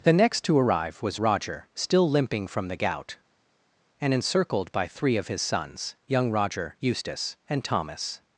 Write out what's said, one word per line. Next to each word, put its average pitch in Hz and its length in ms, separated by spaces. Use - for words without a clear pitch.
The 165 100
next 208 320
to 156 120
arrive 87 460
was 104 180
Roger, 104 560
still 180 340
limping 117 380
from 95 220
the 90 80
gout, 85 400
and 139 120
encircled 127 600
by 95 120
three 127 300
of 98 140
his 95 120
sons, - 540
young 127 240
Roger, 98 480
Eustace, - 560
and 143 160
Thomas. 78 560